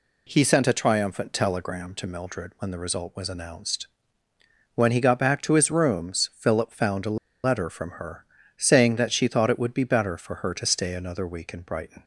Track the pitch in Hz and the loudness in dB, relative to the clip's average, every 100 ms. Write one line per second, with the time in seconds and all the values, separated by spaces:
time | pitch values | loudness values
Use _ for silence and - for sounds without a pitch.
0 | _ _ - - 135 147 127 - 127 110 | _ _ 0 2 4 4 4 2 2 2
1 | 101 - - - 101 92 - 90 90 92 | 0 -4 -8 -2 0 0 -4 -8 -8 -10
2 | 92 87 90 - 87 _ 98 87 87 92 | -8 -8 -10 -12 -14 _ -8 -8 -6 -6
3 | 87 - 98 90 85 85 104 - - _ | -6 -8 -8 -8 -12 -12 -8 -8 -10 _
4 | _ _ _ _ _ _ _ - 117 123 | _ _ _ _ _ _ _ 2 2 4
5 | 127 123 131 143 - 156 - 160 156 90 | 2 4 0 0 2 2 4 2 2 0
6 | 85 - - _ 120 110 113 - 107 98 | -4 -4 -6 _ 2 2 0 -2 -2 -2
7 | 104 107 _ _ 127 113 82 - 85 - | -4 -6 _ _ -2 -2 -4 -8 -12 -10
8 | 85 85 _ _ _ _ - 139 120 113 | -12 -14 _ _ _ _ 6 8 8 4
9 | 117 - 123 123 110 123 120 135 123 120 | 0 0 2 2 2 2 -2 -2 2 2
10 | 101 85 - 92 95 87 - - 90 90 | 0 -6 -10 -6 -6 -4 -2 -2 -2 -4
11 | 90 87 90 85 80 87 87 80 82 - | -6 -6 -6 -8 -10 -14 -8 -8 -8 -18